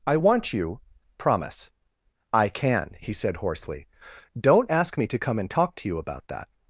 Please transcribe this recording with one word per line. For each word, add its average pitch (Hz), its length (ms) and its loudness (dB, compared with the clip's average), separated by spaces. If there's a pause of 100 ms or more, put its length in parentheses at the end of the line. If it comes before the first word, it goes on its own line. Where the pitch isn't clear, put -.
I 147 100 2
want 208 380 2
you 90 260 -2 (380)
promise" 92 520 -2 (600)
"I 110 160 4
can," 123 520 -2
he - 120 -10
said 85 260 -4
hoarsely. 80 480 -6 (540)
"Don't 180 300 6
ask 160 300 0
me 117 100 2
to 127 100 -2
come 113 200 -2
and 95 120 -4
talk 175 260 0
to - 120 -8
you 87 100 -2
about 73 300 -10
that." 60 200 -10 (220)